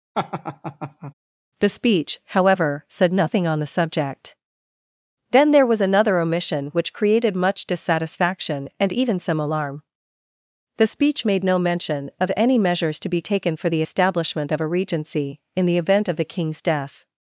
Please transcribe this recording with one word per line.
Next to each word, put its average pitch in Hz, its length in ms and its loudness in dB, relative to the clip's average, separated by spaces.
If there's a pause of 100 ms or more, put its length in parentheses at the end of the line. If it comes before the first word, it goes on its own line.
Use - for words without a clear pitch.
(1600)
The 202 100 2
speech, 196 560 0
however, 185 640 0
said 175 240 2
nothing 180 360 2
on 156 120 0
the 151 60 -2
subject. 156 720 -4 (960)
Then 294 200 6
there 277 140 8
was 226 160 2
another 196 380 4
omission 165 480 -2
which 170 260 -2
created 214 420 2
much 185 300 -2
dissatisfaction 165 1040 -2 (100)
and 196 120 2
even 240 280 0
some 160 200 -2
alarm. 151 420 -4 (960)
The 220 80 4
speech 285 400 0
made 196 180 2
no 185 140 2
mention 170 520 -2 (100)
of 185 160 0
any 247 220 4
measures 175 420 0
to - 80 -6
be 170 140 -2
taken 180 340 -2
for 170 140 -2
the 160 120 0
establishment 165 720 -2
of 156 100 -2
a 160 60 -2
regency 156 720 -4 (160)
in 185 100 0
the 175 120 2
event 196 300 2
of 160 100 -2
the 165 80 -2
King's 156 360 -4
death. 147 440 -4 (180)